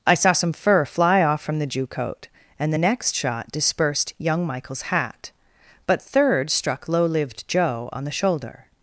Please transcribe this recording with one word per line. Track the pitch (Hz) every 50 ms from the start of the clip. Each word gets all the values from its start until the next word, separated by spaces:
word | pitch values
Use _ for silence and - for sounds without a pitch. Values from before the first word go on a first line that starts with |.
| _
I | - 175
saw | - - 190
some | 180 - - 170 156
fur | - - 202 208 175 143
fly | - - - 170 170 190 196 170
off | 147 151 147
from | - - 156 151
the | 147
Jew | 139 - 131 131
coat, | - - - 120 117 - _ - _ _ _ _ _ _
and | _ 147 156 156
the |
next | 160 165 190 247 - - - -
shot | - - 131 120 117 - -
dispersed | - 156 - - - - 165 147 147 - - - - _
young | 151 160 156 170 175
Michael's | 160 127 127 - - 135 -
hat, | - - 190 165 127 110 - _ - - _ _ _ _ _ _ _ _ _ _ _
but | - 185 -
third | - - - 269 285 277 190 135 135 156
struck | - - - 151 127 - - -
Low | 165 170 170
Lived | 165 160 156 147 131 - - - -
Joe | - 180 180 147 120 117 120 -
on | - 131 139
the | 147
shoulder. | - - - 196 175 143 127 117 - - - _ _ _